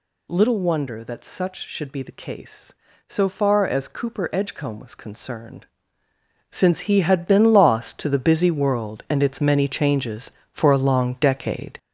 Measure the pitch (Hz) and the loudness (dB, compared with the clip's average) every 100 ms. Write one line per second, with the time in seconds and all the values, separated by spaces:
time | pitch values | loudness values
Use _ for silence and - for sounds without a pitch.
0 | _ _ - 175 226 220 180 156 135 110 | _ _ -6 0 2 2 0 -2 -2 -8
1 | 117 120 - - 185 - - - 139 139 | -10 -12 -12 -8 -8 -8 -14 -10 -8 -8
2 | 131 - - - - - - _ _ _ | -10 -12 -10 -10 -12 -20 -20 _ _ _
3 | _ - 196 - 202 208 185 135 - - | _ -2 -2 0 2 2 2 -2 -4 -8
4 | 233 - 180 180 202 - 135 107 117 - | -8 -6 -4 -4 -4 -8 -10 -10 -14 -14
5 | 110 101 - 113 117 110 - _ _ _ | -14 -12 -10 -10 -10 -18 -20 _ _ _
6 | _ _ _ _ _ - 180 165 - 202 | _ _ _ _ _ 0 2 2 2 2
7 | 165 185 170 202 226 220 156 113 - - | 2 0 4 4 6 6 6 4 -4 -6
8 | 147 135 143 160 175 151 139 123 107 110 | -2 2 2 4 2 2 0 -2 -4 -10
9 | - 143 139 - 147 143 139 - 143 143 | -4 0 0 0 2 2 0 0 0 0
10 | 123 107 - _ _ - 151 139 135 131 | -2 -8 -10 _ _ 2 4 4 4 2
11 | 123 123 139 131 117 - - - _ | 0 2 0 0 -4 -6 -10 -16 _